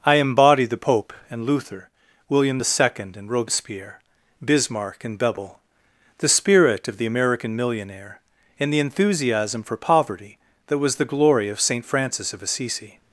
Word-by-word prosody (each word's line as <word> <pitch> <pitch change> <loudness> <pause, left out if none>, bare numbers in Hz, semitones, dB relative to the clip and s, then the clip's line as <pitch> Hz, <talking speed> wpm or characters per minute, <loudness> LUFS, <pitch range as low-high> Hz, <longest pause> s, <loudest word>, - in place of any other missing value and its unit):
I 145 0 +6
embody 140 -1 +6
the 120 0 -6
Pope - - -1 0.2
and 115 -1 -9
Luther, 130 -9 -4 0.4
William 135 -1 +1
the 130 - -3
Second 105 -5 0
and 100 +1 -16
Robespierre, 115 -4 -4 0.5
Bismarck 120 -9 -1
and 110 -4 -9
Bebel, 100 -5 -4 0.6
the - - -2
spirit 195 -8 +5
of 120 -4 -8
the 115 - -2
American 120 -1 -1
millionaire 105 -5 -7 0.4
and 140 +1 -1
the 150 - +2
enthusiasm 130 - -1
for 115 - -7
poverty 120 -11 0 0.3
that 145 -1 -1
was 140 -2 0
the - - 0
glory 145 -7 +2
of 105 +1 -7
Saint 120 -2 +1
Francis 135 -2 -3
of - - -15
Assisi. - - -5
120 Hz, 155 wpm, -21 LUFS, 105-140 Hz, 0.6 s, I